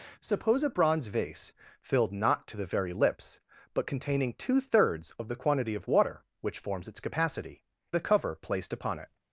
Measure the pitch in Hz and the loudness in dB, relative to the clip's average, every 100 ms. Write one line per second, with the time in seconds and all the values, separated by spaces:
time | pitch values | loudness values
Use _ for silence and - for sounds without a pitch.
0 | - - - 202 220 262 285 190 156 160 | -20 -18 -4 0 2 2 2 4 4 4
1 | 110 110 82 - - _ - _ - 135 | 0 -2 -2 -6 -16 _ -20 _ 0 2
2 | 107 98 110 143 - 104 92 107 92 90 | 2 2 2 2 -4 -8 -2 0 0 2
3 | 131 - - - _ - _ - - 135 | 2 2 -14 -16 _ -20 _ -4 -2 -4
4 | - 139 127 - - 262 - 220 131 82 | -2 0 -2 -4 0 0 4 4 4 0
5 | - - 110 123 151 143 113 107 90 165 | -8 -10 -8 -2 0 0 0 -4 2 2
6 | - - _ _ 104 - 104 95 92 - | 2 -4 _ _ -6 -4 -4 -4 -6 -8
7 | 113 - 160 - 78 71 _ _ _ 170 | -6 -2 -2 -2 -8 -14 _ _ _ -4
8 | - 214 90 78 - 98 - 117 117 82 | 2 2 2 -6 -2 -2 -2 -4 -4 -4
9 | 82 _ _ | -8 _ _